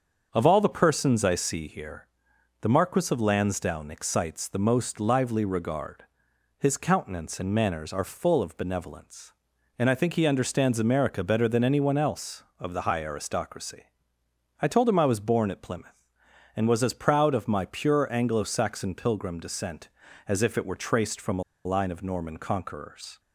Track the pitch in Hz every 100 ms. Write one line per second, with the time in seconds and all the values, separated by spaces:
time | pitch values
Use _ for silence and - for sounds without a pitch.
0 | _ _ _ 110 135 202 208 - 170 143
1 | 143 117 104 87 - 82 76 - 76 73
2 | _ _ _ _ _ _ 107 139 180 185
3 | 175 131 107 101 104 92 95 78 73 78
4 | - 110 82 - - 95 104 123 - -
5 | 107 127 127 110 101 92 85 78 71 -
6 | - _ _ _ _ _ 143 - - 185
7 | - 87 80 - 90 107 107 82 78 92
8 | 107 - 175 156 87 - 90 92 82 76
9 | - - - _ _ _ _ - 123 127
10 | 175 170 156 135 120 - 131 113 110 135
11 | 123 - 92 110 117 120 123 143 139 143
12 | 143 - - - _ _ 90 87 101 85
13 | 78 73 - 90 78 - - - _ _
14 | _ _ _ _ _ _ 151 233 240 185
15 | 147 110 107 117 107 - - 87 - _
16 | _ _ _ _ _ - 113 113 123 -
17 | - 147 151 127 107 101 87 - 147 147
18 | 135 120 120 113 101 - 107 - 98 90
19 | 120 104 95 85 85 - 95 76 - _
20 | - - - 98 113 - 95 87 - 120
21 | 107 - - 92 92 _ 90 95 95 85
22 | 95 92 82 80 - 98 - 73 73 -
23 | - - _